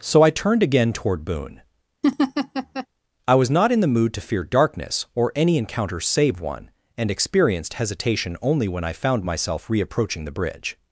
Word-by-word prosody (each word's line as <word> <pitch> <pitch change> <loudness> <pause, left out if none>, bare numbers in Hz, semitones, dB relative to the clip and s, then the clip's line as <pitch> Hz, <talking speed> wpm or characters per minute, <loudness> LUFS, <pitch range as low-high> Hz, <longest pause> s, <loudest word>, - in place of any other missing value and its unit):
"So 155 -1 +7
I 160 - +7
turned 210 +7 +2
again 125 -8 +3
toward 90 -7 -3
Boone. - - -8 1.7
I 125 - +6
was 130 -1 +5
not 175 - +4
in 235 -3 +4
the 185 - +3
mood 115 -3 +2
to - - -6
fear - - -3
darkness - - +1
or 120 0 +1
any 165 +3 +3
encounter 110 -8 -4
save 145 -11 +2
one, 75 -6 -9 0.3
and 110 -3 -1
experienced 100 - +1
hesitation 105 -5 -2
only 130 -6 +1
when 90 -2 -5
I 85 - -4
found 130 +3 -1
myself 85 0 -3
reapproaching 105 -5 -2
the 75 - -9
bridge. - - -5
115 Hz, 170 wpm, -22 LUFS, 90-145 Hz, 1.7 s, So